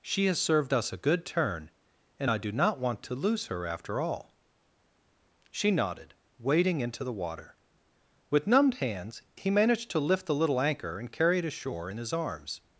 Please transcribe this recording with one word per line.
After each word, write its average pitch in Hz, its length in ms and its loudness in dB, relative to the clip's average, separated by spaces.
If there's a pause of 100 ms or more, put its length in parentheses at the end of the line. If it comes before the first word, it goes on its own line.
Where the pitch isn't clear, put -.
She - 240 0
has 180 160 0
served 151 320 2
us 120 180 2
a - 60 -6
good 165 280 2
turn, 90 460 -2 (480)
and 131 120 0
I 113 100 2
do 107 140 -2
not 151 260 2
want 123 260 -2
to 127 100 -6
lose 202 320 -2
her 87 200 -4
after 101 340 -4
all." 160 320 -6 (1160)
She - 200 2
nodded, 95 440 0 (240)
wading 160 420 2
into 120 240 -4
the 127 80 -4
water, 82 440 -8 (720)
with 147 160 2
numbed 269 280 6
hands 104 480 -6 (140)
he - 140 -2
managed 220 400 2
to 165 80 0
lift 175 280 0
the 151 80 2
little 143 260 2
anchor 107 380 -2
and 120 120 -8
carry 175 280 2
it 165 60 -2
ashore 92 460 -6
in 101 100 -6
his 117 140 -6
arms. 117 500 -6 (180)